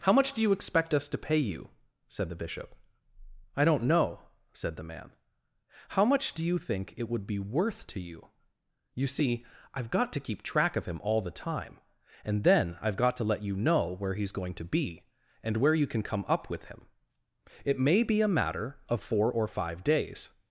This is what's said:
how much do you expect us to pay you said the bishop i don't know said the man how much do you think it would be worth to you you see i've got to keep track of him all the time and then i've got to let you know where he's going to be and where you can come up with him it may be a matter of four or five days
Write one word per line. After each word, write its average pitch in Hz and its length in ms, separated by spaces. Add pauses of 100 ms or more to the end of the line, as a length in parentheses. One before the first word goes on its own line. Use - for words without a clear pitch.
how 196 120
much 262 200
do 220 80
you 220 100
expect 165 440
us 143 140
to - 180
pay 160 100
you 101 320 (380)
said 90 220
the 85 120
bishop - 320 (800)
i 143 80
don't 151 200
know 127 380 (300)
said 82 240
the 82 140
man 82 220 (760)
how 196 160
much 262 280
do 160 100
you 175 140
think 95 400
it 117 100
would 107 200
be 104 100
worth 120 500
to - 120
you 85 300 (680)
you 131 100
see 123 400 (300)
i've 120 160
got 240 220
to - 140
keep 104 140
track 160 340
of 98 120
him 82 160
all 110 180
the 90 160
time 143 440 (440)
and 104 180
then 117 380
i've 104 160
got 123 200
to 120 60
let 104 200
you 101 120
know 101 400
where 95 200
he's 101 160
going 90 240
to 87 160
be 117 320 (400)
and 110 140
where 147 180
you 156 100
can 113 160
come 101 260
up - 220
with - 160
him - 220 (760)
it 135 160
may 156 220
be 214 200
a 208 140
matter 92 440 (100)
of 113 140
four 110 280
or 113 160
five 85 360
days 131 500 (180)